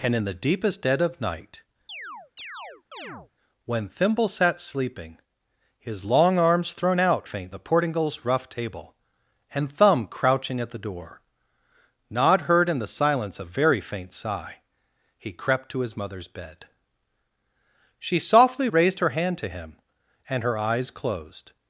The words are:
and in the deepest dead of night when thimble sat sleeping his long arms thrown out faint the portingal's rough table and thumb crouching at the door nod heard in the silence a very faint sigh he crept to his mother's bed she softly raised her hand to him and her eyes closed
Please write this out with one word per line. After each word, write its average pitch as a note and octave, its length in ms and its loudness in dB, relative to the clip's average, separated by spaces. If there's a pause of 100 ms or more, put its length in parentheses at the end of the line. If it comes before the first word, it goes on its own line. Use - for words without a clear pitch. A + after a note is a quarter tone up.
and A#2+ 140 2
in A2+ 80 0
the G2 100 -2
deepest F#3 480 -2
dead C3+ 200 2
of E3+ 200 -2
night E2+ 400 -6 (2000)
when A2+ 240 -4
thimble G#3+ 400 2
sat - 320 0
sleeping F2+ 580 -6 (580)
his G2+ 280 -10
long E3 340 4
arms E3+ 340 2
thrown F3+ 260 0
out F3 260 2
faint F#2+ 320 -8
the F#2+ 100 -10
portingal's D#3+ 680 0
rough B2+ 240 0
table G#2+ 460 -8 (580)
and C#3+ 180 -2
thumb D3+ 360 4
crouching C3 520 0
at A#2+ 120 -6
the A#2 80 -10
door F2 420 -10 (880)
nod D3 320 4
heard E3+ 280 4
in D3+ 100 0
the A2 80 -4
silence C3+ 520 0
a F#2+ 60 -8
very C3 360 2
faint F2+ 320 -8
sigh F#2+ 440 -6 (600)
he - 140 -10
crept C3 380 -2
to C3+ 100 -4
his A#2 160 -4
mother's F#2+ 320 -8
bed D#2+ 380 -16 (1300)
she F3 200 -2
softly B3+ 480 6
raised F3+ 340 4
her E3+ 100 2
hand E3+ 300 -2
to G2+ 100 -6
him E2 280 -10 (520)
and C3 140 -2
her A#2 140 0
eyes A#2 320 0
closed F2 640 -8 (200)